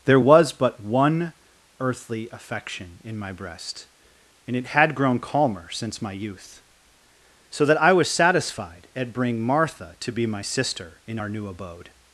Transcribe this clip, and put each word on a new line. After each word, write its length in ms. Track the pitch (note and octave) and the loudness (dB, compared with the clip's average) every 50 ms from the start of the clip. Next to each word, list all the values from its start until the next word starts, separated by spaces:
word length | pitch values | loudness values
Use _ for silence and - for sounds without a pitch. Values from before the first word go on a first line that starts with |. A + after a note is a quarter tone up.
| _ | _
There 140 | C3 C3+ | 6 6
was 340 | C3+ A#2+ C3 D#3 E3 E3 C3 | 6 8 10 8 8 8 4
but 280 | - - C3 A#2+ - - | 0 0 0 0 0 -4
one 520 | G#2 G#2 A2+ C3 C#3 D3+ D#3+ D#3+ F3 E3+ - _ _ _ _ _ _ _ _ _ | -6 -2 0 2 2 2 2 0 -4 -6 -10 _ _ _ _ _ _ _ _ _
earthly 500 | C3 B2+ B2 - - - A#2 A2 A2+ A#2 | -4 -4 -4 -6 -8 -10 -8 -8 -8 -12
affection 680 | - A2+ - - A#2+ G#2 - - - - G2 F2 F2 - - | -14 -18 -12 -10 -10 -10 -8 -10 -12 -12 -14 -16 -18 -18 -14
in 140 | A2 A2 | -12 -10
my 140 | G#2+ G2+ F#2+ | -10 -8 -10
breast, 560 | G2 F2+ G2 F2+ E2 - - - - - - _ _ _ _ _ _ _ _ _ _ _ _ | -10 -12 -12 -14 -14 -14 -14 -14 -14 -16 -18 _ _ _ _ _ _ _ _ _ _ _ _
and 80 | - A#2+ | -6 -6
it 120 | B2 B2+ | -6 -6
had 280 | - - D3 D#3 D#3+ C#3+ | 0 4 4 4 4 2
grown 240 | B2 C#3 C3 B2 A#2 | 0 0 2 2 0
calmer 480 | - - - C#3+ D3+ B2+ G2+ F2 E2+ - | -2 -2 0 0 0 0 -2 -4 -10 -12
since 300 | - - A#2 A2 - - | -12 -8 -8 -8 -8 -8
my 100 | A#2 G2+ | -8 -8
youth; 500 | G2 F#2+ G#2+ G#2+ F#2+ F2+ - - - - _ _ _ _ _ _ _ _ _ _ _ _ _ _ _ _ _ _ | -8 -8 -10 -10 -10 -14 -18 -20 -20 -20 _ _ _ _ _ _ _ _ _ _ _ _ _ _ _ _ _ _
so 160 | - - D3 | 0 0 4
that 160 | C#3 D#3 D3+ | 4 4 6
I 120 | D#3 E3+ F#3+ | 6 6 6
was 160 | F3+ D3 - | 6 4 2
satisfied 800 | - - E3+ F3 F3+ D#3 - - - - G2+ E2 E2 F2+ - - _ | 2 4 4 4 4 2 -2 -4 -8 -10 -12 -12 -14 -20 -20 -14 _
at 180 | C3 C3 B2 G#2 | -8 -8 -6 -4
bring 260 | B2 B2+ A#2+ A#2 A2+ | -2 -2 -2 -2 -2
Martha 560 | A2+ A#2+ C#3 D#3 D#3+ D3+ - - F2+ E2+ E2+ _ | 0 0 2 2 0 0 -2 -14 -18 -18 -14 _
to 120 | - - | -10 -6
be 140 | G#2+ A#2 A#2 | -4 -2 -2
my 160 | A2 G#2+ G2+ | -2 -4 -6
sister 600 | G2+ - - C3+ B2+ - - - F#2 E2 E2+ _ _ | -8 -6 -4 -4 -4 -4 -6 -10 -12 -16 -18 _ _
in 120 | - A2+ | -10 -10
our 140 | A2+ G#2 G#2 | -8 -8 -8
new 180 | G#2 A2 G#2 | -8 -8 -10
abode. 440 | G2+ F#2 F2 G2 F2 E2+ F2 F2 - _ _ _ _ | -10 -12 -12 -14 -14 -14 -18 -20 -20 _ _ _ _